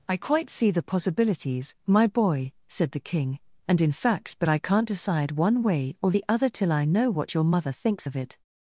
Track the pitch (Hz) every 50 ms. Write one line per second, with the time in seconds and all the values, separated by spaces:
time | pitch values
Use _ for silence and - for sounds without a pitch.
0 | _ - 185 185 - - 294 320 330 - - - 240 208 165 170 - - 185 185
1 | - 196 165 - 233 226 180 - - 139 127 127 135 - - _ _ - 196 208
2 | 233 214 - 240 220 190 151 135 131 135 _ - _ _ - - 165 135 - 143
3 | _ - - 160 139 131 135 - - - - - _ - 185 165 165 151 143 -
4 | - 247 208 - - - - _ 175 156 151 156 - - 196 214 226 220 208 180
5 | - 202 175 156 147 147 151 147 165 202 240 247 226 220 175 143 131 131 - _
6 | - 190 175 202 - - 226 226 269 254 - - 202 170 156 147 147 151 165 208
7 | 247 254 190 151 - - - 160 156 165 175 175 - 139 131 _ _ 226 208 -
8 | - 143 131 135 127 - - _ _ _ _ _